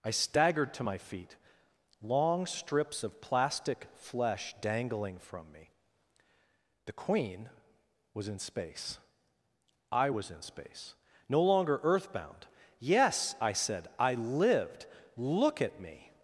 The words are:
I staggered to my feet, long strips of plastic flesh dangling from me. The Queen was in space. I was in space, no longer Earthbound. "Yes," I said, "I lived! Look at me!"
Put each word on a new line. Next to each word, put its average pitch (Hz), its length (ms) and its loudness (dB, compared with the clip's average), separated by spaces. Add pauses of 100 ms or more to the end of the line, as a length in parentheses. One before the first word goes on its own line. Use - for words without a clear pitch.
I 113 80 -2
staggered 151 640 2
to - 80 -6
my 104 160 -2
feet, 90 380 -10 (640)
long 156 440 2
strips - 580 -2
of - 180 -8
plastic 131 720 0
flesh - 680 -4
dangling 107 580 -2
from 80 320 -14
me. 78 200 -20 (1120)
The - 80 -8
Queen 113 560 -2 (640)
was 104 160 -4
in 98 100 -6
space. - 600 -8 (920)
I 135 200 2
was 107 220 -4
in 78 120 -14
space, - 520 -16 (340)
no 151 140 4
longer 185 400 4
Earthbound. 151 640 0 (320)
"Yes," 190 640 4
I 110 120 2
said, 95 360 -2 (100)
"I 127 160 4
lived! 127 720 2 (300)
Look 185 440 2
at 101 200 -2
me!" 80 300 -16 (120)